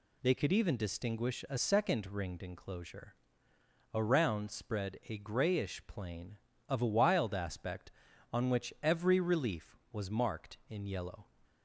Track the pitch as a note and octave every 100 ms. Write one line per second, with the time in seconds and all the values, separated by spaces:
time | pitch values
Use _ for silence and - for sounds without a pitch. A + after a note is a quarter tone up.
0 | _ _ B2+ C3 C#3+ G3+ G3 A#2+ G#2+ -
1 | A#2+ A2+ A#2+ - - C#3 - G3+ G3+ B2+
2 | F#2+ G2+ F#2 F2 F2+ F2 - F2+ F2 -
3 | - _ _ _ _ _ _ _ _ A2
4 | A2 C#3 D#3 G#2+ G#2 - - G#2+ G2 -
5 | - G#2+ G#2 A2 D#3+ F3 G2 - - -
6 | F2+ E2+ F#2 G#2 _ _ - C3 A#2 G#2+
7 | C#3 F#3 A2+ F#2+ E2+ - F#2 F#2+ - -
8 | - - - A#2+ B2+ B2 - - D3+ E3
9 | F3 F#3 F3 E3+ B2+ E2+ - - _ G#2
10 | F#2+ A2 A#2+ D#2+ - - - G#2+ G2+ F#2+
11 | F2+ F#2 - _ _ _